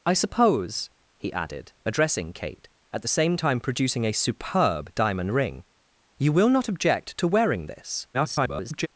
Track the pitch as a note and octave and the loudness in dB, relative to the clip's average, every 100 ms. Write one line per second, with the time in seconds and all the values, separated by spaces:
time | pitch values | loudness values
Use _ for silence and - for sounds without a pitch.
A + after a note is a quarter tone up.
0 | - F3+ A3 - A#3 C3 F2+ - - _ | 2 0 0 4 4 4 -2 -8 -10 _
1 | _ _ G2+ F2+ D#2+ C#2+ - _ - A2 | _ _ -6 -4 -6 -8 -12 _ -2 0
2 | D#3 - E2 - D#2 - - _ _ - | 0 0 -6 -8 -10 -10 -20 _ _ -6
3 | - - D#3+ F3 D#3 B2 - B2+ C3 B2+ | -2 2 2 2 0 0 -2 0 0 0
4 | A2+ G#2+ - G#2+ - F#3+ C3 D#2 D2+ - | 0 0 -2 -4 -2 2 2 0 -4 0
5 | A2 F#2+ F#2 B2+ A#2 C2 - _ _ _ | 0 0 0 0 -2 -6 -16 _ _ _
6 | _ _ C#3+ D#3 A3 C4 A#3+ F3+ E3+ G#2 | _ _ 2 4 4 4 2 0 2 0
7 | - - E3+ G#3 A3 G2+ D2+ - - - | -2 -2 2 2 2 0 -4 -12 -10 -10
8 | - C3 D3 - B2+ C#3 A#2+ D3 D#3 | -4 -2 -2 0 -2 -2 -6 -6 -6